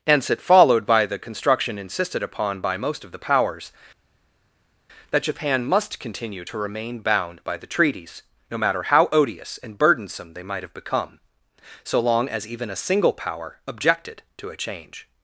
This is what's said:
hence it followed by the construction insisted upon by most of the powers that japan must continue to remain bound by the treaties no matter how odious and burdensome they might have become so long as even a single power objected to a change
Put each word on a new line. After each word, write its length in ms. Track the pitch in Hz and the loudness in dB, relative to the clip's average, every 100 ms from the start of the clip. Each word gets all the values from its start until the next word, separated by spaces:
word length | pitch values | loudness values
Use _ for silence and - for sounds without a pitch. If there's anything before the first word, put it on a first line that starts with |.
| - | 4
hence 240 | 147 - | 2 2
it 100 | 120 | -4
followed 440 | - 185 151 117 | 6 8 10 6
by 200 | 107 113 | 4 2
the 140 | 104 101 | 2 -4
construction 580 | - 110 147 131 - 101 | -8 -4 0 2 0 -6
insisted 460 | 95 - 185 110 | -8 -6 -4 -4
upon 360 | 101 - 104 98 | -6 -4 -4 -2
by 180 | 95 92 | -4 -2
most 260 | 127 151 | -4 -6
of 80 | 95 | -12
the 80 | - | -14
powers 520 | - 139 107 85 - _ - _ _ _ _ _ _ _ _ _ _ - _ | 0 2 2 -4 -16 _ -20 _ _ _ _ _ _ _ _ _ _ -20 _
that 100 | 151 | 0
japan 420 | 151 135 147 131 | 0 -4 0 0
must 360 | 123 196 202 - | 2 0 0 -10
continue 440 | 123 101 113 95 | -10 -8 -8 -8
to 140 | 87 110 | -8 -6
remain 420 | 104 107 113 120 | -6 -6 -8 -4
bound 440 | 107 104 87 87 | 0 0 0 -8
by 140 | - 87 | -8 -8
the 100 | - | -6
treaties 560 | - 160 110 82 - _ _ _ | 2 2 2 -14 -18 _ _ _
no 80 | 113 | -2
matter 260 | 107 95 | -2 -2
how 260 | - 147 170 | 4 4 6
odious 480 | 156 135 85 - - | 4 2 -2 -12 -12
and 160 | 117 104 | -14 2
burdensome 560 | 156 147 98 - 85 | 2 2 -4 -10 -12
they 100 | 82 | -12
might 200 | 95 98 | -8 -8
have 100 | 90 | -8
become 460 | - - 131 82 82 _ _ _ _ - - | -14 -4 -4 -4 -12 _ _ _ _ -20 -18
so 160 | - 127 | -2 0
long 300 | 117 117 123 | 4 2 2
as 180 | 110 104 | -4 -6
even 220 | 117 113 | -8 -6
a 80 | 98 | -6
single 360 | - 196 170 | 0 4 4
power 440 | - - 82 82 - - | 2 -6 -6 -10 -12 -14
objected 560 | 117 156 170 - - _ - | -2 0 0 -4 -16 _ -12
to 120 | 95 | -12
a 80 | 80 | -8
change 500 | - 90 85 - - _ | -10 -10 -14 -20 -20 _